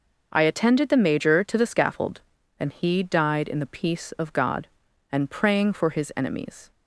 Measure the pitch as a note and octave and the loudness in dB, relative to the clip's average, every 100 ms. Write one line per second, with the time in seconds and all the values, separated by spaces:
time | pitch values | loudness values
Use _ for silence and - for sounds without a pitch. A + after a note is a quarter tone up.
0 | _ _ _ - D#3+ - A3+ B3+ D4 C#4 | _ _ _ 2 2 2 2 4 4 4
1 | F3+ D3+ D#3 D#3+ G#3 A3 A#3 - C#3+ - | 4 4 4 4 2 0 0 2 0 0
2 | G2 - _ _ _ _ C#3+ - F3 F3+ | -6 -6 _ _ _ _ -8 -4 -2 -2
3 | F#3 E3+ D3+ D3+ D3+ D3 C#3+ - E3+ E3+ | 0 0 0 0 -2 -4 -6 -4 -4 -4
4 | - - D#3+ - B2 - - _ _ _ | -8 -8 -4 -2 -2 -2 -8 _ _ _
5 | _ C#3 C#3+ - G#3 G3+ G#3 F#3+ E3 D3+ | _ -4 -4 0 0 2 0 0 -2 -2
6 | D3 - C3+ - - - - _ | -6 -6 -6 -6 -10 -16 -20 _